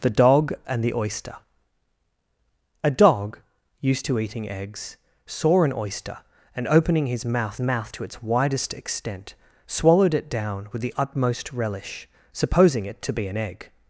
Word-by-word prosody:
The 125 - +2
Dog 130 +6 +5
and 125 -3 -3
the 120 0 0
Oyster. 105 -2 -4 1.5
A 150 - +4
Dog, 130 - +5 0.4
used 135 -1 0
to 130 -4 0
eating 110 0 -5
eggs, 100 +1 -9 0.3
saw 170 +3 +3
an 140 - +1
Oyster, 105 -3 -7 0.4
and 125 - -4
opening 160 -2 +4
his 120 -1 -4
mouth 120 -2 -3
mouth 125 -3 -2
to - - -8
its - - -14
widest 125 +4 0
extent, 100 -4 -7 0.3
swallowed 170 +1 +5
it 150 0 -2
down 105 -3 -5
with 120 -1 -7
the 125 - -4
utmost 135 -3 -2
relish, 110 -6 -6 0.2
supposing 165 - +4
it 100 +3 -11
to - - -3
be 110 -3 -4
an 95 - -8
egg. 110 -1 -7
120 Hz, 155 wpm, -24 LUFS, 110-140 Hz, 1.5 s, Dog